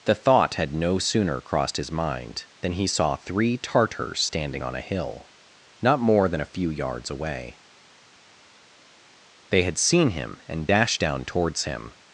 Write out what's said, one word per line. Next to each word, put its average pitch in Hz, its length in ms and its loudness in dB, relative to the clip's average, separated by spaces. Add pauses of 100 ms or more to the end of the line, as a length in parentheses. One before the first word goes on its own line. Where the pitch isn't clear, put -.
The 107 100 4
thought 127 400 4
had 73 180 -2
no 85 260 0
sooner 90 400 0
crossed 69 380 -2
his 71 140 -6
mind 69 540 -6 (160)
than 90 120 -2
he 95 140 -2
saw 80 280 0
three 113 420 -2
Tartars - 640 0
standing 69 440 -4
on 64 140 -6
a 65 60 -6
hill, 67 480 -6 (520)
not 135 180 4
more 107 280 6
than 85 140 -2
a 71 40 -2
few 90 240 -4
yards 65 400 -6
away. 67 500 -8 (1900)
They 92 140 4
had 90 140 -2
seen 165 340 4
him 60 360 -8
and 80 200 -6
dashed 104 360 2
down 69 260 -2
towards 82 400 -2
him. 58 300 -8 (180)